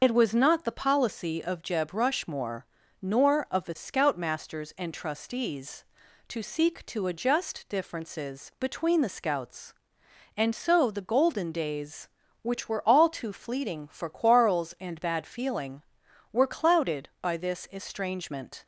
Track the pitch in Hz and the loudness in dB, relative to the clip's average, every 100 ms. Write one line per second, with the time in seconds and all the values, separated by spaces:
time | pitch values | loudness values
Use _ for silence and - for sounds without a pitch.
0 | 254 233 220 226 269 330 - - 269 285 | 4 4 4 4 4 4 0 -2 0 2
1 | 233 - 170 160 - 175 - 170 156 196 | 2 -2 -4 -4 -4 -6 -2 -2 0 0
2 | 247 - - 143 117 117 _ _ _ _ | 0 0 -4 -4 -4 -6 _ _ _ _
3 | 185 220 285 302 - 185 165 165 - 269 | -2 4 4 4 0 -2 -2 -8 -4 2
4 | 285 175 165 160 - 156 151 - 175 156 | 2 2 -2 -4 -6 -8 -8 -8 -8 -6
5 | 165 143 - 247 233 143 135 - _ _ | -6 -8 -8 -6 -4 -6 -10 -16 _ _
6 | - _ _ 233 208 - 330 339 - 226 | -20 _ _ -8 -6 2 2 0 -8 -2
7 | 185 165 254 311 - - - 196 185 165 | -2 0 2 2 0 -12 -6 -6 -4 -8
8 | 165 - 143 135 - _ 262 - 330 339 | -8 -6 -8 -8 -16 _ -6 -2 2 4
9 | 220 - 160 143 123 - - _ _ _ | 2 -2 -2 -2 -4 -14 -20 _ _ _
10 | _ - _ - 226 226 - 349 247 196 | _ -20 _ -2 0 0 4 4 4 0
11 | 185 240 330 214 170 165 151 147 147 - | 0 4 4 2 -2 -2 -2 -4 -6 -12
12 | - _ _ _ 233 240 - 220 - 277 | -20 _ _ _ -4 -4 -2 -2 4 6
13 | 330 - 220 - - 262 220 156 147 - | 6 2 -8 -8 -6 -4 -4 -6 -8 -8
14 | 160 - 226 247 226 175 165 - 185 165 | -8 0 6 6 6 2 -2 -8 -10 -4
15 | 170 165 156 - 262 202 139 139 _ _ | -2 -4 -6 -6 -4 -4 -6 -10 _ _
16 | _ _ _ 226 262 - 320 349 208 143 | _ _ _ 0 0 4 4 4 4 -2
17 | - _ 180 170 180 180 - 196 - - | -6 _ -4 -2 -4 -6 -8 -12 -10 -6
18 | 190 185 - 139 127 - | -4 -4 -4 -6 -8 -14